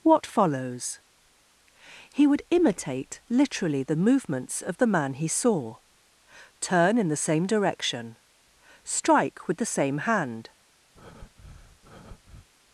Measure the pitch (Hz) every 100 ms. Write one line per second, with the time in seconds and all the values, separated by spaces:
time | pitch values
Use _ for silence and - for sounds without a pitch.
0 | 320 311 - 214 185 135 127 123 - -
1 | _ _ _ _ _ _ _ _ - -
2 | - - 294 285 - 349 311 - - 131
3 | - - _ 240 285 - 180 139 131 156
4 | 202 269 - 131 127 - - 180 240 180
5 | 139 131 160 - 247 190 113 120 _ _
6 | _ _ _ - - _ - 180 170 240
7 | 180 147 - 156 190 220 190 - - 123
8 | 117 110 _ _ _ _ _ - - -
9 | - 294 147 - - 175 226 - 139 147
10 | 226 214 135 113 - _ _ _ _ -
11 | - - - _ - - - _ - -
12 | - - _ - _ _ _